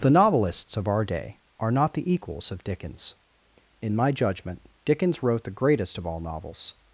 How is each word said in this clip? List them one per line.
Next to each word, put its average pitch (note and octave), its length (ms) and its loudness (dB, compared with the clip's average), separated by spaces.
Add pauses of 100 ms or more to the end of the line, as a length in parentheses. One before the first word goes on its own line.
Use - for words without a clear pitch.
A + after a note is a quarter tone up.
The C3+ 80 6
novelists D3+ 680 4
of G2+ 100 -2
our G#2 180 2
day E2 320 -6 (220)
are A2+ 120 0
not C#3 220 2
the F3+ 180 -2
equals - 380 -4
of F#2 140 -8
Dickens. E2 500 -8 (720)
In G#2+ 120 0
my B2 160 4
judgment, G2 520 -2 (200)
Dickens D#3+ 380 0
wrote A#2 240 0
the G#2+ 60 -8
greatest B2+ 480 0
of F2 80 -8
all E2 160 -6
novels. D#2+ 540 -10 (180)